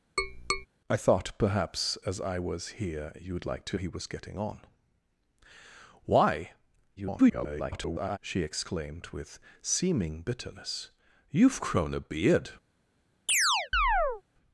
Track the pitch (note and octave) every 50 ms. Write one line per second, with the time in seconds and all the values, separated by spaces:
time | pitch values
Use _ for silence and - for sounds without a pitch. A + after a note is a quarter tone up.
0 | _ _ _ - C6+ C6+ - - - - - - - _ _ _ _ _ A2 A2
1 | - - G#2+ F#2 - - - _ A#2 G2+ G2+ G#2 E2+ - - - - - - -
2 | - - F#2 - - F#2+ F#2 F2+ F2+ F2 F2 F2+ - - - - G#2+ F2 D#2 D2+
3 | D2+ D#2 - C2 D#2+ F#2+ F2+ F2 - - B1+ - - - - F2+ F2+ E2 D#2 F2
4 | - - - D#2+ - - E2+ F2 G#2+ G#2 G#2+ - - - _ _ _ _ _ _
5 | _ _ _ _ _ _ _ _ - - - - - - - - - - - -
6 | - - A2+ C3 F#3 G3+ D#2+ D2+ F2 - - _ _ _ _ _ _ _ _ G2
7 | G2+ F#2+ G2 F#2+ C4 A#3+ - - A#1+ A#1+ D2 D2 C#2 C2+ - - - - E2 E2
8 | G2 - G2+ G2 - - - F#2+ D#2+ D2+ - - - - G2 E2+ D2+ D2+ D2+ E2+
9 | - - - D#2 D2 - - - - - - - - - - - F3 F#3 F3+ A#2+
10 | F2 D#2 D#2 E2 E2+ - A#2+ - - - - F2+ - - - - - - _ _
11 | _ _ _ _ _ _ - D#3+ A#3+ C4+ - - - - - F#2+ D#2+ D2 C#2 C#2+
12 | - _ D2 D#2 F2+ C#3+ E3+ - - - - - _ _ _ _ _ _ _ _
13 | _ _ _ _ _ - - - - - - G5+ - C6+ C6+ C6+ C6+ B5+ A5 F#5
14 | D#5+ C#5 A#4+ G4+ _ _ _ _ _ _